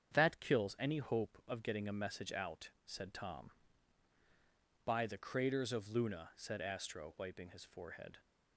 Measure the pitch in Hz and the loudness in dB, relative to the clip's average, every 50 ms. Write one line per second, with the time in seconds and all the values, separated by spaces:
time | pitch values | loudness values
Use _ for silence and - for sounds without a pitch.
0 | _ _ - 143 156 165 - _ - - 147 117 101 98 - - 131 143 156 151 | _ _ 6 8 8 8 6 _ 4 6 6 6 6 2 0 -2 0 0 0 0
1 | 123 - 117 113 107 - - - _ - 123 117 110 120 107 107 104 104 104 104 | 0 2 2 2 2 0 -6 -20 _ -6 -6 -4 -2 -2 -2 0 -2 -2 -2 -2
2 | 101 98 - - 104 - - 95 95 87 80 _ - - _ _ _ - - - | -2 -4 -4 -6 -6 -4 -4 -4 -4 -4 -6 _ -14 -18 _ _ _ -14 -10 -10
3 | - 98 - - 104 92 82 64 57 - - _ - _ _ _ _ _ _ _ | -10 -10 -8 -8 -8 -6 -8 -8 -12 -14 -18 _ -20 _ _ _ _ _ _ _
4 | _ _ _ _ _ _ - _ _ _ _ _ _ _ _ _ _ - 113 117 | _ _ _ _ _ _ -20 _ _ _ _ _ _ _ _ _ _ 0 2 2
5 | 117 107 101 98 - - - 127 127 135 131 135 131 113 127 113 98 104 110 120 | 2 0 -2 -6 -8 -2 0 2 4 4 4 2 0 0 0 -2 -2 2 4 4
6 | 120 110 95 82 82 - - - - - 110 101 82 98 98 92 - - - 90 | 4 4 0 -4 -8 -12 -12 -14 -6 -6 -4 -2 0 -2 -2 -2 -6 -8 -8 -8
7 | 78 80 - - 95 92 87 - 90 87 - 92 - - - - 87 85 - - | -10 -10 -6 -6 -6 -6 -6 -8 -12 -12 -12 -16 -18 -14 -12 -10 -10 -10 -10 -10
8 | 85 82 - - _ _ _ _ _ _ _ | -12 -12 -14 -18 _ _ _ _ _ _ _